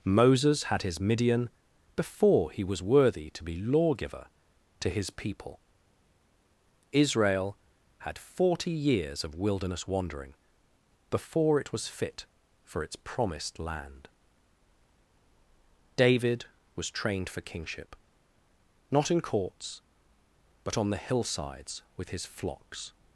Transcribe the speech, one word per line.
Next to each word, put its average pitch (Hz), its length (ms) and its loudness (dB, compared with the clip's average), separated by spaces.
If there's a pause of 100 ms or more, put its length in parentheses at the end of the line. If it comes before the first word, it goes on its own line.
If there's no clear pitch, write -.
Moses 131 600 6
had 101 180 0
his 82 180 -6
Midian 117 500 2 (460)
before 160 540 2
he - 140 -6
was 92 180 -4
worthy 104 500 4
to - 120 -14
be 82 140 -6
'Lawgiver' 117 720 0 (500)
to 98 100 0
his 98 220 -4
people. - 480 -10 (1300)
Israel 101 680 4 (420)
had - 180 -8
forty 180 540 0
years 120 520 0
of 78 120 -10
wilderness 92 520 -2
wandering 76 460 -4 (760)
before 156 480 2
it - 120 -6
was - 160 -6
fit - 380 -8 (380)
for - 200 -6
its - 120 -10
Promised - 640 -6
Land. 69 500 -10 (1900)
David 120 500 4 (300)
was - 140 -8
trained 95 400 -4
for - 120 -10
kingship, - 540 -12 (960)
not 147 220 2
in 175 100 2
courts, - 600 -6 (840)
but 98 160 -2
on 101 100 2
the 101 80 0
hillsides 73 840 -6 (120)
with 92 140 -8
his 90 160 -8
flocks. - 680 -10 (220)